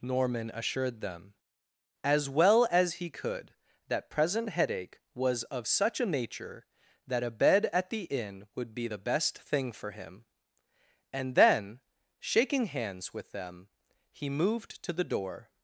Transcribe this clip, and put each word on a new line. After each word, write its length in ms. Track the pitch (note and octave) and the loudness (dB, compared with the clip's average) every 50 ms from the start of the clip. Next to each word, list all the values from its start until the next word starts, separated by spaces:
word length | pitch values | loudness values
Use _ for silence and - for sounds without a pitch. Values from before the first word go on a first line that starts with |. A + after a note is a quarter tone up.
Norman 500 | - B2 B2+ B2+ C3 B2+ A#2+ A#2 A2+ A2+ - | -4 0 2 2 2 2 0 -2 -4 -4 -6
assured 480 | A#2 A#2 - - C3+ C3 B2+ A#2+ A2 | -6 -6 -4 -2 0 -2 -2 -2 -4
them 340 | G#2+ F#2+ F2 E2+ F#2 G2+ _ _ _ _ _ _ _ _ _ _ _ _ _ _ - | -6 -6 -6 -8 -14 -20 _ _ _ _ _ _ _ _ _ _ _ _ _ _ 0
as 260 | C#3 D3 D3+ C#3+ C3+ | 2 2 2 2 0
well 380 | C3+ D3 E3+ G3 A3 A#3 A#3+ - | 2 6 6 8 8 6 4 4
as 240 | E3+ F3+ F#3 F3 - | 4 2 2 2 -2
he 140 | - F3+ E3 | -6 -8 -10
could 440 | - - - A#2 G2 - - - _ _ _ _ _ _ _ | -8 -6 -4 -4 -4 -4 -8 -12 _ _ _ _ _ _ _
that 220 | _ B2 G#2 - _ | _ -4 -4 -4 _
present 400 | - - D#3 F3 F#3 A3+ A#3 A3 | 0 0 0 2 0 -4 -4 -4
headache 500 | D3 E3+ D#3 A#2+ G#2+ F#2+ F#2 - - _ _ _ _ | 0 0 0 0 0 -6 -6 -10 -14 _ _ _ _
was 300 | B2 B2+ B2+ B2+ A#2 A#2+ | -2 0 0 0 -2 -4
of 240 | - - B2+ A2+ | -6 -6 -6 -2
such 340 | - - - G3+ A#3 - - | -2 0 0 0 0 0 -2
a 60 | B3 | -2
nature 600 | G#3 D#3+ C3+ A#2+ - - - G2 F#2 F#2+ A2 _ _ _ _ _ _ _ _ _ | 0 0 -2 -2 -4 -8 -12 -10 -12 -12 -14 _ _ _ _ _ _ _ _ _
that 180 | - B2+ A#2+ A#2+ | -4 -2 -2 -2
a 80 | A#2+ | -4
bed 360 | A2+ G#2+ C3+ D3+ F3+ G#3 G3+ G#3 - | 0 4 6 6 6 6 4 2 0
at 160 | F3+ F#3 - | -2 -2 -2
the 140 | A3+ A3 F3+ | -6 -6 -4
inn 440 | - C#3 B2+ G#2+ G2+ G2 F#2+ G2+ _ _ | -4 -4 -4 -4 -4 -8 -12 -16 _ _
would 200 | B2+ B2 A2+ A2 | -8 -8 -6 -4
be 140 | A#2+ A#2 | -6 -4
the 120 | A2 G#2+ | -4 -4
best 400 | G2 G2 A#2+ B2+ D#3 - - - | -6 -2 -2 0 0 0 -2 -4
thing 340 | - - - - C#3 C3 B2 | -6 -4 -2 0 0 0 -2
for 200 | - - - G#2 | -6 -8 -10 -10
him; 340 | G2 G#2 F#2 F2 F2+ A2 _ _ _ _ _ _ _ _ _ _ _ _ _ _ _ _ _ _ - | -10 -10 -14 -14 -16 -20 _ _ _ _ _ _ _ _ _ _ _ _ _ _ _ _ _ _ -6
and 220 | C3+ C3 C3 B2+ | -4 -4 2 6
then, 460 | E3+ G#3+ A#3 E3 A2+ G2+ G2 A2+ B2+ _ _ _ _ _ _ _ _ | 8 8 8 8 2 0 -6 -14 -16 _ _ _ _ _ _ _ _
shaking 460 | - - - A3 C4+ - C#4+ C4+ A#3+ | -8 2 2 2 2 4 0 0 0
hands 480 | D#3+ C3 C#3 A#2 G2+ F#2 F#2 - - - | -2 -2 -4 -4 -4 -6 -8 -12 -10 -10
with 180 | A2 F#2+ _ | -10 -10 _
them, 380 | - G2+ F#2 F2+ F2+ F2+ F#2+ _ _ _ _ _ _ _ _ _ | -8 -8 -8 -8 -10 -14 -18 _ _ _ _ _ _ _ _ _
he 180 | _ - D3 C#3 | _ -8 -6 -4
moved 520 | C#3 C#3+ E3+ G#3 A3+ A#3 - _ - - - | 0 0 0 0 0 -2 -6 _ -18 -10 -8
to 80 | - | -6
the 120 | E3 D#3+ F3 | -4 -4 -2
door. 480 | C3+ B2+ G#2 F#2+ F#2+ F2 G2 G#2+ _ _ _ | -2 -2 -2 -2 -4 -8 -10 -14 _ _ _